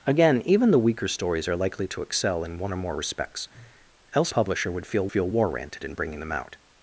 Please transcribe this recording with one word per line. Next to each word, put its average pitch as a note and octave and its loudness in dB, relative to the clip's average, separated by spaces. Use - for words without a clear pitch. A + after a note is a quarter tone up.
Again, C#3+ 6
even G#3+ 6
the D3 8
weaker A2+ 2
stories E2+ -2
are F2 0
likely F#2+ -2
to - -6
excel F2 -2
in E2 -8
one F#2+ -4
or F#2 -4
more F2 -4
respects, - -6
else D#3 2
publisher F#2+ -2
would F2 -6
feel G2 -2
feel F#2+ 0
war G#2+ 2
ranted C#2 -8
in C#2 -8
bringing D#2 -6
them D#2+ -8
out. C#2 -8